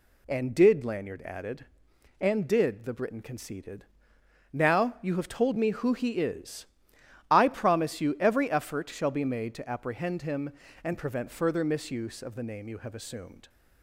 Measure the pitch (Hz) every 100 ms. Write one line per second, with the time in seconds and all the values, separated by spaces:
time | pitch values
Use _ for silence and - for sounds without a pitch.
0 | _ _ - 131 127 123 196 175 120 104
1 | 98 95 - 92 98 135 - _ _ _
2 | - _ 190 214 147 226 156 104 117 117
3 | 127 113 107 123 - 98 87 101 - _
4 | _ _ _ _ _ 139 156 170 240 -
5 | 185 180 - - 247 220 220 - 247 247
6 | 247 196 139 82 - - - _ _ _
7 | - - _ 160 254 254 202 170 156 -
8 | 151 147 208 233 277 151 - 147 151 -
9 | 147 139 139 120 113 - - 120 127 113
10 | 175 175 147 143 143 143 - - 170 170
11 | 147 123 120 - 165 165 160 151 - 123
12 | 113 - 131 113 117 104 107 107 120 110
13 | - 113 90 90 - _ _ _